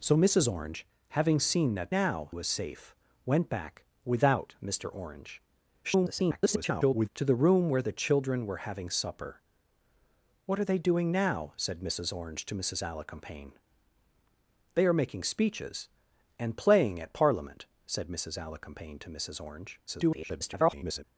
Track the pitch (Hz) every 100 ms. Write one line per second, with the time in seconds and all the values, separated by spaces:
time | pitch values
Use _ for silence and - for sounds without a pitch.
0 | - 151 190 196 151 82 76 78 - _
1 | _ 147 156 156 - 180 143 98 87 190
2 | 185 85 76 87 87 - 85 64 - _
3 | _ _ - 151 170 110 76 - _ _
4 | 123 120 139 120 - - 98 - - 98
5 | 82 73 - - _ _ _ _ - 190
6 | 180 - 180 139 - - - 104 139 117
7 | 107 - 139 120 160 185 170 131 117 -
8 | - 143 131 127 107 92 107 98 87 -
9 | - - 71 - _ _ _ _ _ _
10 | _ _ _ _ - 190 196 190 180 175
11 | 170 185 196 98 76 - - 87 87 -
12 | 87 90 82 78 - 101 90 - 87 80
13 | 76 78 - 76 69 - _ _ _ _
14 | _ _ _ _ _ _ _ - 185 170
15 | 131 98 - - 214 - 69 - - _
16 | _ _ _ - 117 110 - 208 120 170
17 | 80 - 151 101 71 - - _ - -
18 | 82 85 80 82 80 76 - 76 78 71
19 | - 76 - 76 76 76 98 - - -
20 | 165 - - 76 - - 160 147 87 76
21 | 69